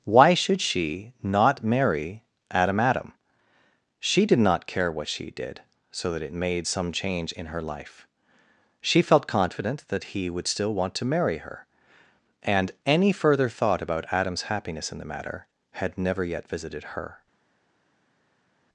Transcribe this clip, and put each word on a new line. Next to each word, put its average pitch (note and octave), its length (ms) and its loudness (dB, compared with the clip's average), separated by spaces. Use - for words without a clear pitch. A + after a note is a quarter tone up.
Why C3 300 8
should F#3+ 280 0
she F#2 600 -4
not G#2+ 420 2
marry A2 600 0
Adam F#2+ 300 2
Adam? B2 340 0
She - 260 2
did G3 140 4
not F#2+ 260 4
care F2+ 260 -2
what D2+ 160 -6
she E2 220 -8
did, C2+ 320 -10
so - 200 -4
that D#2+ 120 -4
it C#2+ 100 -8
made F2 340 -4
some F2 280 -4
change F2 400 -6
in F2 140 -12
her E2 140 -6
life. D2+ 460 -12
She - 220 4
felt D3+ 240 6
confident G#2 600 -2
that - 260 -6
he F2+ 160 -2
would E2+ 160 -6
still G#2 260 -2
want F#2+ 220 -2
to B2 100 -6
marry C3 340 0
her, - 280 -16
and F#2+ 260 2
any F3 240 4
further C#3 380 2
thought G2+ 340 0
about E2 300 -4
Adam's F#2 300 0
happiness F2+ 500 -6
in D#2+ 60 -10
the D#2 60 -12
matter D#2 420 -10
had F#2 260 -6
never F#2 240 -2
yet E2+ 240 -4
visited D#2 380 -8
her. E2+ 260 -10